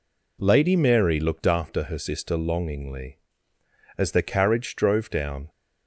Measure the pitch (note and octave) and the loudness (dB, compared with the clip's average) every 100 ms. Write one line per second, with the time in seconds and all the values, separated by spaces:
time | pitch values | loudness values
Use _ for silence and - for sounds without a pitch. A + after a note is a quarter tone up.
0 | _ _ _ - F#2+ A#2 D#3 F#3 C#3 A#2+ | _ _ _ -2 2 4 4 2 4 4
1 | F#2 D#2 D#2 D#2+ F#2 E2+ D#2 E2 D2+ D#2+ | 4 2 0 0 0 0 -2 -6 -4 -8
2 | - D2+ - E2+ E2 E2+ E2 C#2+ C#2 C2+ | -6 -8 -4 -2 -2 -2 -4 -6 -8 -10
3 | B1+ - _ _ _ _ _ _ _ - | -12 -16 _ _ _ _ _ _ _ -4
4 | F#2+ F2+ - F#2+ G2 A#2+ - - G#2 G#2+ | 0 0 0 0 2 0 -4 0 2 2
5 | G#2+ E2 D2 C#2 D2 _ _ _ | -2 -6 -4 -8 -12 _ _ _